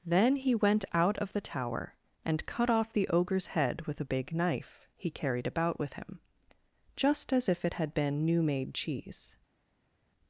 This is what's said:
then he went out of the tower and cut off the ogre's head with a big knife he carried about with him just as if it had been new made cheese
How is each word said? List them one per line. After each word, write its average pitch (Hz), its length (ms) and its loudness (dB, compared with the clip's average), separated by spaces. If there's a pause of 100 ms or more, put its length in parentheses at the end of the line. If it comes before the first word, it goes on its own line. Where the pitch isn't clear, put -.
then 208 320 4
he 262 180 2
went 214 280 2 (100)
out 175 260 2
of 190 120 -4
the 202 100 -2
tower - 540 -4 (300)
and 156 200 0
cut 240 240 0
off 226 220 2
the 202 180 0
ogre's 180 380 2
head 139 340 0
with 156 200 -6
a 143 40 -4
big 131 320 -4
knife 165 640 -4
he - 140 -6
carried 123 380 -2
about 165 320 -2
with 143 140 -4
him - 260 -14 (760)
just - 380 2
as 254 160 2
if 175 160 0
it 170 100 -2
had 151 200 -2
been 147 300 2
new 165 180 4
made 135 320 0
cheese - 600 -8 (920)